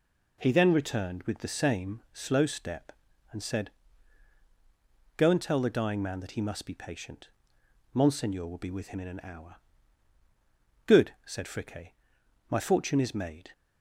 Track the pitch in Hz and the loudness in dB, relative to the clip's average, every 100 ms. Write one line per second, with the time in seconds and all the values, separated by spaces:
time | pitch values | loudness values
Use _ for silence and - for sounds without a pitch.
0 | _ _ _ _ 131 135 180 156 143 117 | _ _ _ _ 2 6 6 6 2 -4
1 | 90 90 - 107 - - 147 101 92 110 | -4 -6 -6 -6 -6 0 0 0 -4 -10
2 | _ - - 135 151 - - 82 - - | _ -16 -2 0 0 -2 -10 -10 -14 -20
3 | _ _ _ 107 - 113 104 _ _ _ | _ _ _ -12 -4 -4 -4 _ _ _
4 | _ _ - _ _ _ _ _ _ _ | _ _ -20 _ _ _ _ _ _ _
5 | _ - 156 180 - 147 123 120 110 104 | _ 2 4 4 2 0 0 0 -2 -2
6 | 98 92 95 - 104 98 - 90 - 82 | -4 -6 -8 -6 -6 -6 -12 -12 -12 -12
7 | - 78 - _ _ _ _ _ _ 123 | -14 -16 -20 _ _ _ _ _ _ 2
8 | 143 143 113 95 85 87 92 95 - 95 | 2 2 -4 -4 -8 -8 -8 -8 -8 -10
9 | 92 90 92 82 85 - _ _ _ _ | -10 -12 -14 -16 -18 -20 _ _ _ _
10 | _ _ _ _ _ _ _ _ - 202 | _ _ _ _ _ _ _ _ 8 8
11 | 107 - - - 90 - - 85 85 _ | 8 -6 -12 -10 -8 -8 -10 -16 -18 _
12 | _ _ _ _ _ 113 - 190 - 143 | _ _ _ _ _ -4 2 0 2 0
13 | 127 107 85 80 - - _ _ | 0 -4 -8 -10 -20 -20 _ _